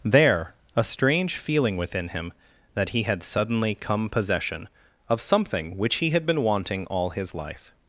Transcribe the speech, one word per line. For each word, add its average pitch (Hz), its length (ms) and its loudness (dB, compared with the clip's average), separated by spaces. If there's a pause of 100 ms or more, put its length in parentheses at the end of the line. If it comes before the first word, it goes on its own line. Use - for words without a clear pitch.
There 107 520 6 (200)
a 113 80 4
strange 165 540 2
feeling 131 400 0
within 87 340 -4
him 82 220 -6 (420)
that 98 160 0
he 117 120 0
had 101 200 -2
suddenly 110 520 0
come 107 340 -2
possession 92 600 -2 (400)
of 113 120 0
something 92 560 0
which 104 200 0
he 165 140 -2
had 160 160 0
been 160 160 0
wanting 98 440 -2
all 92 240 -2
his 95 240 -6
life. 80 400 -12 (140)